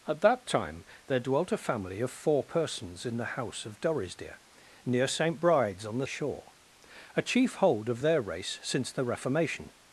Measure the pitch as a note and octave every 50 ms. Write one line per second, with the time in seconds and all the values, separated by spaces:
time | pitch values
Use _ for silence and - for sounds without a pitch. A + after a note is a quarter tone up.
0 | _ - D#3 D3+ - G#3+ B3+ B3+ - - - B2+ G2 D2+ D#2+ F2 - - - -
1 | - - C3+ B2+ A#2+ C3+ C3 C#3+ F3+ - A3 - - - C#3 A2 F#2+ F#2 F#2+ G2+
2 | B2 B2 - - - E3 D3+ C3+ A#2+ - - E3+ D#3 C3 - - - F2 F2 E2+
3 | - B2+ A2+ A#2 A#2 G#2 - - B2 F#2+ - - - A#2 G#2+ - - E3 D#3+ C3+
4 | F#2+ F2 - - - D#2 - - - - - - - - - - - B2+ B2 B2
5 | C3 C3+ - - D#3+ E3 E3 D#3 E3 F3 E3+ C#3+ A#2+ G#2 F#2+ F#2 G#2+ G#2+ A2 B2+
6 | C3+ - - - D3+ C3+ G2+ - - - - - - - - - - - - -
7 | - - - G#3+ - - - A#3+ C4 G#3 - - G3 F3+ B2+ G#2 G#2+ A#2 A#2+ A#2
8 | C3+ D#3 E3 D3+ A2 F#2+ E2 F2+ F#2+ - - - - - - D3 A#2+ - - -
9 | C3 A#2+ G#2+ - - D3 C3+ D#3+ E3+ - - - D2+ - - - - -